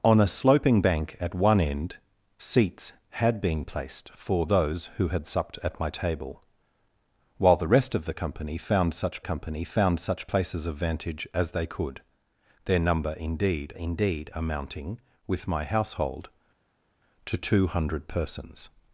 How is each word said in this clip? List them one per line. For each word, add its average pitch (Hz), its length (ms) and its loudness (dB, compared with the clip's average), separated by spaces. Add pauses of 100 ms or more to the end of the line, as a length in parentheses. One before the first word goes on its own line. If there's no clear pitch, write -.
On 113 160 8
a 107 60 8
sloping 131 560 4
bank 80 380 2
at 87 160 -4
one 98 260 4
end 73 360 -2 (420)
seats - 520 0 (200)
had 113 280 0
been 80 240 0
placed - 520 -10
for 87 320 -2
those 82 400 2 (100)
who 90 120 0
had 80 180 -4
supped - 340 -4
at - 180 -6
my 80 120 -2
table, 73 500 -6 (960)
while 90 180 8
the 82 120 -2
rest 127 260 4
of 78 120 -2
the 78 80 -4
company 78 440 -6
found 87 380 2
such - 260 -4
company 80 420 -6
found 90 380 2
such - 260 -6
places 90 400 -2
of 80 100 -4
vantage 80 560 -4
as 90 200 0
they 85 160 -4
could; 71 340 -6 (640)
their 90 160 2
number, 82 380 2
indeed 80 600 -2
indeed, 85 560 -4
amounting, 78 680 -6 (280)
with 92 180 -2
my 78 180 -2
household, 78 680 -4 (960)
to - 120 -2
two 95 300 4
hundred 76 400 -2
persons. - 640 -6 (220)